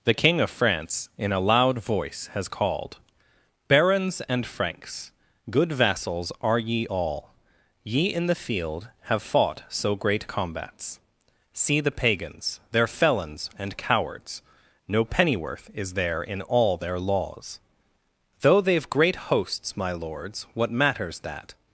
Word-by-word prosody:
The 115 - +4
King 160 +5 +5
of - - +2
France 95 -9 0
in 100 - -3
a 95 - +1
loud 120 +6 +5
voice 110 - -4
has - - -4
called: - - -3 0.7
"Barons 185 +5 +5
and 125 -2 0
Franks, - - -6 0.4
good 165 -1 +2
vassals 90 - +1
are 110 +2 +2
ye 115 0 -2
all, 95 -3 -4 0.5
Ye 140 - +1
in 170 0 -1
the 175 0 0
field 85 - -4 0.2
have - - +1
fought - - +1
so 105 0 -1
great 105 +1 0
combats; 85 -4 -7 0.5
See 150 +1 +2
the 145 -1 +1
pagans; 115 -8 -1
they're 115 0 +4
felons 95 - 0
and 100 -1 -6
cowards, - - -2 0.5
No 110 +4 +2
pennyworth 125 - 0
is 95 -3 -7
there 85 -4 -1
in 100 -2 -6
all 120 -6 +3
their 90 +1 -4
laws. 95 +1 -4 0.8
Though 200 - +7
they've 180 -7 +2
great 160 +6 +3
hosts, - - -1
my 95 -3 -3
lords, 85 +4 -8
what 115 -1 -1
matters 140 +4 +1
that? - - -11
115 Hz, 140 wpm, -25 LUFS, 95-140 Hz, 0.8 s, Though